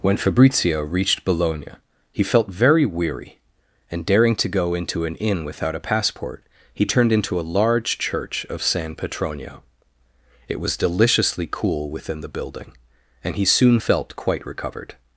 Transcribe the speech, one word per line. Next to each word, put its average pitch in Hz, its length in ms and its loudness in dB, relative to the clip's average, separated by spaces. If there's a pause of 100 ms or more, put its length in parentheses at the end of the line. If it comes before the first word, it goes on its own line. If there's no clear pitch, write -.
When 98 160 2
Fabrizio 90 640 4
reached 82 440 -2
Bologna 82 480 0 (380)
he - 120 0
felt 113 260 2
very 127 380 4
weary, 82 500 -4 (540)
and 85 120 -4
daring 110 340 4
to - 120 -2
go 87 240 0
into 85 320 -2
an 80 120 -4
inn 98 280 -2
without 78 300 -4
a 82 40 -6
passport, - 640 -4 (300)
he - 120 0
turned 120 260 2
into 104 280 0
a - 20 -2
large 107 580 0
Church - 500 -6
of 85 140 -6
San 80 320 -2
Petronio. 76 680 -6 (880)
It - 120 -4
was 82 160 -4
deliciously 92 760 2
cool 76 420 -2
within 78 300 -6
the - 60 -10
building, 69 440 -8 (520)
and 87 120 -4
he 98 100 0
soon 120 340 6
felt 92 400 0
quite 85 300 -2
recovered. - 480 -10 (220)